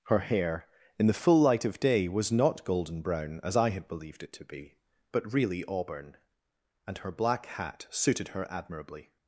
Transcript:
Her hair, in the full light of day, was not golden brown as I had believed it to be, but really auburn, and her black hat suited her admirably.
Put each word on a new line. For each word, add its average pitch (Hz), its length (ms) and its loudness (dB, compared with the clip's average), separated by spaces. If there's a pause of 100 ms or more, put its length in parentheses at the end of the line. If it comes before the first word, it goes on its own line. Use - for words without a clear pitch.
Her 104 140 6
hair, 85 480 -2 (320)
in 110 80 6
the 110 60 6
full 165 260 6
light 127 260 4
of 104 140 -4
day, 117 280 2
was 101 240 0
not 123 340 2
golden 82 360 -2
brown 80 420 -4
as 92 120 -4
I 117 140 4
had 92 180 -6
believed 78 360 -12
it - 120 -14
to - 120 -18
be, 73 320 -14 (340)
but 110 220 -2
really 98 320 0
auburn, 78 520 -6 (720)
and 98 120 -10
her 95 120 -8
black 113 340 0
hat - 460 -10
suited - 380 0
her 95 220 -8
admirably. 78 600 -12 (160)